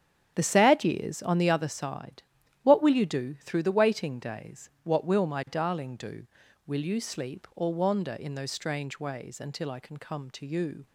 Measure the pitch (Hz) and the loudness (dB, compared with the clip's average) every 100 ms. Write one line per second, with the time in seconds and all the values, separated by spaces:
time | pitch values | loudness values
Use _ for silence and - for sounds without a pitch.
0 | _ _ _ - - 196 226 302 175 - | _ _ _ -2 4 8 8 8 4 0
1 | - 156 - 175 175 165 156 - 139 135 | -4 -6 0 2 4 2 0 -6 -8 -8
2 | - - _ _ _ _ 254 294 302 254 | -12 -20 _ _ _ _ 6 8 8 4
3 | 180 143 123 147 - 170 165 196 220 214 | 2 0 -4 -10 -2 0 2 4 4 2
4 | 160 123 120 110 113 - - _ 165 160 | -6 -6 -8 -10 -12 -18 -20 _ 0 0
5 | 165 202 175 143 139 160 165 175 131 123 | 2 2 2 -2 -4 -2 -2 -4 -6 -10
6 | 107 107 120 _ _ _ - 143 151 220 | -10 -12 -16 _ _ _ -6 -4 -2 -4
7 | - - 127 - - - 170 165 185 202 | -6 -8 -8 -10 -16 -4 -2 0 0 0
8 | 156 113 143 135 135 - 160 143 139 - | -4 -6 -8 -8 -8 -6 -6 -6 -6 -8
9 | 147 127 120 - 143 - 147 127 - 143 | -8 -8 -12 -12 -12 -8 -8 -8 -14 -18
10 | - 151 131 - 139 165 165 - 139 | -10 -10 -10 -14 -6 -4 -4 -8 -16